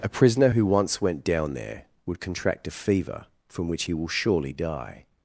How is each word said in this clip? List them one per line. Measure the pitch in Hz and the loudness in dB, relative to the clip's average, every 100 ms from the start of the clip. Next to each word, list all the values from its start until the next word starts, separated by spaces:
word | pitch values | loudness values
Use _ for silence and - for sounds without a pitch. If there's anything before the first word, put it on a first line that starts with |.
A | 110 | -6
prisoner | - 127 120 135 | 4 4 6 4
who | 117 | 4
once | 101 98 98 - | 4 4 2 0
went | 98 78 | -2 0
down | 78 82 76 | 0 0 -2
there | 65 53 57 - _ | -6 -10 -12 -16 _
would | - 85 | -8 -8
contract | 95 87 98 - 87 | -6 -2 -2 -2 -8
a | |
fever | - - 98 67 - - _ _ | -6 0 0 0 -10 -14 _ _
from | - 85 | -8 -4
which | 82 | -4
he | - | -4
will | 82 82 | -4 -4
surely | - 113 90 69 | -2 2 0 0
die. | 69 82 73 52 - _ _ | -6 -6 -6 -10 -16 _ _